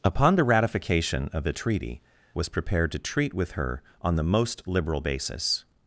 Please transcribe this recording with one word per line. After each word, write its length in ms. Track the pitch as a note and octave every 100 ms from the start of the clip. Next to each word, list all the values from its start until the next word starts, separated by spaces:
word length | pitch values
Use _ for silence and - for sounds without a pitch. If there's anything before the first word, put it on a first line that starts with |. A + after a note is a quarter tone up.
Upon 320 | G3 - G3
the 80 | F#3+
ratification 840 | B2 A2 A2+ - - E2+ - C2+ C#2+
of 120 | D#2
the 100 | D2+
treaty 480 | D#2 A#2 G2+ A1+ A#1+ _ _ _
was 160 | - F2
prepared 420 | - - E2+ E2
to 80 | D2
treat 340 | - - D3
with 180 | F2+ F2
her 300 | - C2 B1 _ _
on 140 | F2
the 80 | E2
most 400 | D#2+ G#2+ A#2 - -
liberal 340 | F#2 D#2 D2
basis. 640 | D2 C2+ - - - - _ _